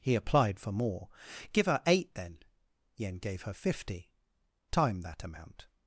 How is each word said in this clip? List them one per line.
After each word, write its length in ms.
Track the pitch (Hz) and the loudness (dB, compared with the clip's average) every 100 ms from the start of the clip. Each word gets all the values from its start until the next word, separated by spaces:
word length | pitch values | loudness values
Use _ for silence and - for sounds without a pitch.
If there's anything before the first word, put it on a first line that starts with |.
He 140 | - | 2
applied 440 | 117 - 147 110 98 | 2 4 4 4 0
for 140 | - | -4
more. 360 | 101 120 90 95 - - - - | -2 -2 -4 -10 -18 -16 -16 0
"Give 140 | 214 196 | 2 4
her 140 | 139 - | 2 4
eight, 260 | 185 - | 4 2
then." 260 | - 87 85 - _ _ _ _ - | -10 -12 -14 -20 _ _ _ _ -8
Yen 200 | 101 90 | -6 -4
gave 260 | 104 92 | -6 -6
her 120 | - | -8
fifty 600 | 98 190 - - 90 - _ _ _ _ _ _ | -2 -2 -2 -6 -10 -12 _ _ _ _ _ _
time 320 | - 143 92 | 2 2 0
that 220 | 85 80 | -6 -10
amount. 440 | 87 80 87 - - _ | -10 -12 -14 -18 -20 _